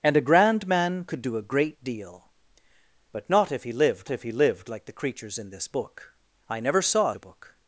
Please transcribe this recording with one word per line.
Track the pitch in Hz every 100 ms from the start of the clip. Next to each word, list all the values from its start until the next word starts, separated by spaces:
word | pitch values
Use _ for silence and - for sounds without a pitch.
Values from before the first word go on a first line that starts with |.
And | 151 147
a |
grand | 131 170 214 220 185
man | 180 175 185
could | 175 131
do | 123 113
a |
great | 107 135 156 147
deal. | 127 110 92 90 _ _ _ _ _ _ _ _ _
But | 107 -
not | 196 196
if | 131
he | 120
lived | 117 147 101 -
if | 123
he | 117
lived | 113 143 95 -
like | 110
the | -
creatures | - 143 - 107 107
in | 101
this | 92 -
book. | 139 107 - - _ _ _ _
I | 113
never | 120 180
saw | 180 214 202
a | 101
book." | 95 - - _